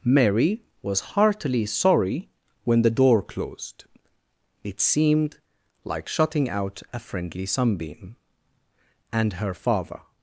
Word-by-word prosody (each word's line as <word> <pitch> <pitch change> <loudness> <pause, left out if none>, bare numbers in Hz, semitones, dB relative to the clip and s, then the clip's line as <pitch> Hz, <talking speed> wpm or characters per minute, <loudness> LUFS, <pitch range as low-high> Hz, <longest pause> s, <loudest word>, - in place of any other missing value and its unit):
Mary 130 - +3 0.2
was 100 -1 -2
heartily 200 - +2
sorry 135 - +1 0.3
when 115 -1 +3
the 115 - +5
door 115 -1 +5
closed; - - -9 0.8
it 100 -1 -5
seemed 150 0 +3 0.5
like 80 0 -6
shutting 155 -4 +1
out 100 -1 -5
a 120 - -6
friendly 90 -3 -7
sunbeam. 95 - -2 1.0
And 110 -2 0
her 95 +1 -4
father! 90 - -2
115 Hz, 110 wpm, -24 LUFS, 100-145 Hz, 1.0 s, the